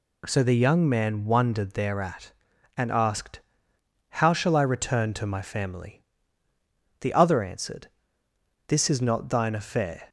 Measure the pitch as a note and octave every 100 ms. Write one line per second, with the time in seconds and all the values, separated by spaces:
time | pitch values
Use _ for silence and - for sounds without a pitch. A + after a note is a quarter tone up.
0 | _ _ - C#3+ B2 A#2+ B2 E3+ D#3+ A#2+
1 | A2 G#2+ G#2 A#2 B2 A2 G2 - G2+ G2+
2 | F#2 - - _ _ _ _ - A#2+ A2+
3 | A2 G2+ - - _ _ _ _ _ _
4 | _ - D#3+ E3+ F3+ D#3+ C#3 B2+ - A#2+
5 | A2 G#2 G2+ G2 F#2+ A2 F#2+ F#2 F2 -
6 | _ _ _ _ _ _ _ _ _ _
7 | C3 - E3+ C#3 F#2+ - - - - _
8 | _ _ _ _ _ _ - D3 - C3+
9 | B2 A2+ - B2 A2+ G#2+ - B2 F#2 E2
10 | -